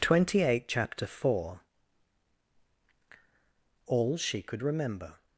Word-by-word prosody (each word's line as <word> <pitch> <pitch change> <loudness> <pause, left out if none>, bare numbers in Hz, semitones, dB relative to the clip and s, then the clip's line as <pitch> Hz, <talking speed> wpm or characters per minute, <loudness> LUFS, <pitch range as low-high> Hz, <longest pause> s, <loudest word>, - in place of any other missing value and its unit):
Twenty 175 +4 +5
eight 125 -10 +3
CHAPTER - - -2
four. - - -2 2.2
ALL 125 +4 +1
SHE 110 -11 -2
COULD 90 - -9
REMEMBER. 140 - -4
135 Hz, 90 wpm, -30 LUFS, 120-165 Hz, 2.2 s, Twenty